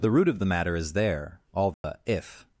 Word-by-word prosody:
The 110 - +4
root 175 - +6
of 170 - +3
the 100 - +1
matter 85 -1 +1
is 80 -2 -3
there 90 -4 -1
all 95 +1 +3
the' - - -9
If - - -3
95 Hz, 230 wpm, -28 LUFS, 85-105 Hz, -, root